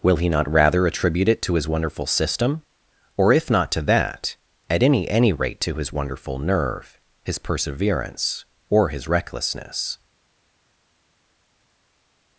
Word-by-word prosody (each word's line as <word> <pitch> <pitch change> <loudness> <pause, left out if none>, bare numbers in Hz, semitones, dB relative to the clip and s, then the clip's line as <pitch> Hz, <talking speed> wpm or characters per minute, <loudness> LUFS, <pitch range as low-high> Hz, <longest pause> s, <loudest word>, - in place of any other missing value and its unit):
Will 90 0 +5
he 85 +2 0
not 75 -2 0
rather 80 +4 +5
attribute 90 +3 +1
it 115 - +3
to 90 - 0
his 80 -3 0
wonderful 80 0 -3
system, 120 - 0 0.5
or - - +5
if - - +3
not - - +2
to 80 - -1
that, - - +1 0.3
at 85 - +1
any 135 0 +4
any 115 +1 +4
rate 85 - -4
to - - -1
his 75 -1 -5
wonderful 70 -2 -6
nerve, 75 -4 -2 0.2
his - - -3
perseverance, 95 +7 -2 0.2
or 105 -4 +4
his 70 0 -8
recklessness? 85 +1 -3
85 Hz, 135 wpm, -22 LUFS, 75-95 Hz, 0.5 s, Will